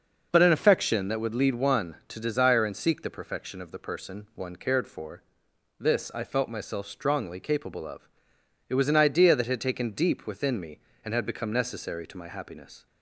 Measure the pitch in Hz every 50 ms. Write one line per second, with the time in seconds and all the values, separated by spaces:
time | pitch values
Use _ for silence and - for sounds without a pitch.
0 | _ _ _ _ _ _ - 170 175 180 160 - - 214 190 - - - 117 101
1 | 95 98 110 110 113 113 110 123 139 135 123 120 131 139 131 113 92 85 78 -
2 | _ _ - 113 110 117 104 127 127 127 123 117 110 104 101 - - 165 160 -
3 | - 104 - - 87 - 98 87 - - - 92 92 80 87 92 - - 87 85
4 | - - 92 104 107 _ _ - 92 87 87 - - 127 131 131 120 - - -
5 | 78 78 78 - _ _ _ _ _ _ _ _ _ _ _ _ 113 151 147 110
6 | - - - 120 117 - - 135 135 - 117 107 - - 113 101 101 - - _
7 | - 139 151 143 110 85 87 92 - - 147 147 - 95 82 90 80 76 69 69
8 | _ _ _ _ _ _ _ _ _ _ _ _ _ _ 131 131 135 135 156 156
9 | 151 147 139 160 185 175 156 123 117 113 127 113 - 131 113 - 123 113 101 123
10 | 160 185 135 - - 110 98 - - 139 127 101 87 78 76 _ _ _ _ _
11 | _ 110 107 120 107 113 - - 117 107 107 123 117 - - 90 - 95 85 85
12 | 82 - - 92 87 85 90 98 90 - 82 76 73 - - - _ _ _ _